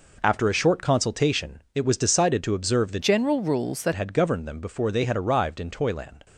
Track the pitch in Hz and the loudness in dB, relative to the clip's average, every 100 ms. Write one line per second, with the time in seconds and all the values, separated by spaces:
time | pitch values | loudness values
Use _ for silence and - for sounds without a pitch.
0 | - - 107 107 110 - 160 180 - 131 | -20 -2 0 2 2 4 2 2 2 2
1 | - - 147 135 71 69 _ 139 127 123 | 2 0 0 0 -6 -16 _ -2 0 2
2 | 117 - 180 123 117 98 95 123 101 98 | 2 4 2 2 0 -2 0 0 0 0
3 | 135 208 262 294 170 131 120 135 170 95 | 2 2 2 0 0 -2 -2 -2 -2 -2
4 | 101 101 170 98 76 76 95 - 113 110 | -2 0 0 0 -4 -8 -10 -2 -2 0
5 | 127 110 92 135 82 76 85 - 135 82 | 0 -2 0 0 0 -4 -10 -4 -4 -4
6 | 62 - - | -10 -18 -20